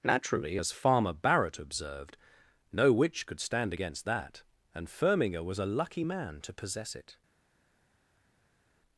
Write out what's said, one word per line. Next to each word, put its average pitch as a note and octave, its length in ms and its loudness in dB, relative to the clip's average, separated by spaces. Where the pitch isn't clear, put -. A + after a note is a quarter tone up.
Naturally, F#2 540 2
as F2 160 -2
Farmer A#2+ 400 4
Barrett G#2 480 2
observed, C#2+ 560 -8
no C3 220 6
witch C#3+ 320 2
could - 140 -10
stand A#2 340 -2
against F2 340 -4
that, G2+ 380 -4
and E2 140 -8
Firminger B2+ 540 2
was F#2 160 -4
a G2 60 0
lucky C#3+ 380 -2
man D#3+ 400 -6
to - 120 -14
possess G#2+ 420 -10
it. - 220 -18